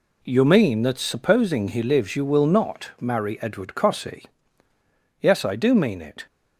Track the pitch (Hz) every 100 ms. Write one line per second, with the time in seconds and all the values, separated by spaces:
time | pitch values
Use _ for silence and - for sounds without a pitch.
0 | _ _ - 127 135 196 190 110 123 127
1 | - 117 - 233 208 139 101 113 117 147
2 | 95 143 139 147 147 202 - - - -
3 | 123 117 104 110 113 101 95 - - 92
4 | - - - _ _ _ _ _ _ _
5 | _ _ 165 190 - 104 220 247 135 92
6 | 76 - - _ _